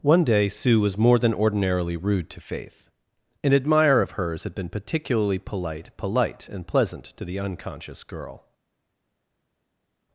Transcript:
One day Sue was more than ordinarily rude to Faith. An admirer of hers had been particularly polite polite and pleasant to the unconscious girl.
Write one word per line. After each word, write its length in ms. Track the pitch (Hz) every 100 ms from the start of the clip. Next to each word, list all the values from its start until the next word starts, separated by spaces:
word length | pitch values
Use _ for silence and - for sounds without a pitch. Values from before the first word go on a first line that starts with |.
One 220 | 139 175
day 260 | 135 107 101
Sue 300 | - 127 113
was 180 | 104 95
more 220 | 117 120
than 120 | 117
ordinarily 640 | 104 107 104 95 90 87
rude 320 | 85 95 98 80
to 100 | -
Faith. 480 | - 76 52 - _ _ _ _ _ _
An 100 | 143
admirer 480 | 139 135 156 156 131
of 120 | 98
hers 340 | - 85 82
had 100 | 98
been 140 | 95 87
particularly 720 | 104 - 160 - 117 104 95
polite 520 | - 98 85 78 80 -
polite 520 | 98 117 95 - -
and 200 | 95 87
pleasant 380 | 139 110 73
to 200 | - -
the 140 | 87 95
unconscious 640 | 98 87 - 76 - 71
girl. 440 | - 85 69 67 _ _ _ _ _ _ _ _ _ _ _ _ _ _ _ _ _